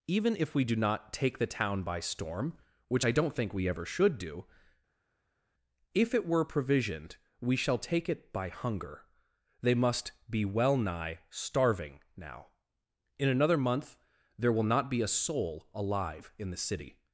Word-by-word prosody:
Even 215 +6 +2
if 160 -6 -2
we 140 - +5
do 115 -2 0
not 110 0 0
take 130 +3 0
the 115 - +1
town 100 -3 -1
by 85 0 -3
storm, 90 - -4 0.3
which 125 +1 +2
I 120 - +5
don't 150 +4 +2
think 115 -5 -2
we 95 -2 -1
ever 90 -2 -3
should 180 - +3
do, 90 -4 -9 1.5
if 230 +5 +3
it 230 -6 +3
were 165 -1 +3
provisioned, 130 - 0 0.2
we 125 +1 +2
shall 125 0 +2
take 170 +5 -1
it 165 - -4
by 95 -1 -4
hunger. 105 +1 -6 0.6
They 125 0 +5
must 120 0 +1 0.2
be 110 -3 0
well 120 +7 +3
nigh 85 -6 -3
starving 110 - 0 0.2
now. - - -14 0.7
In 140 -1 +2
another 150 +6 +5
month 130 +2 -1 0.4
there 120 +2 +4
will 110 0 +2
not 125 +5 +3
be 120 -2 +1
a 110 - 0
soul - - 0
alive 100 -6 -4
in 105 -3 -6
the 90 - -7
city. - - -5
120 Hz, 170 wpm, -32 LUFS, 100-140 Hz, 1.5 s, we